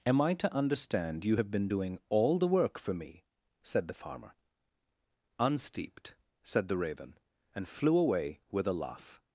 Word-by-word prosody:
"Am 130 +3 +5
I 155 +5 +4
to 195 +1 -1
understand 130 - 0
you 110 +1 +4
have 110 -3 0
been 100 -1 0
doing 95 -2 -2
all 110 +12 +4
the 180 - +4
work 185 0 +2
for 95 - -4
me?" 85 -3 -11 0.4
said - - 0
the - - -10
farmer. - - -13 1.0
"Unsteeped," 135 +3 -1 0.3
said - - +1
the 95 - -1
raven, 85 -4 -6 0.4
and 95 -2 -7
flew 155 - +3
away 80 - +1
with 100 0 -1
a 95 - +2
laugh. 85 -3 -9
105 Hz, 165 wpm, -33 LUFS, 95-145 Hz, 1.0 s, Am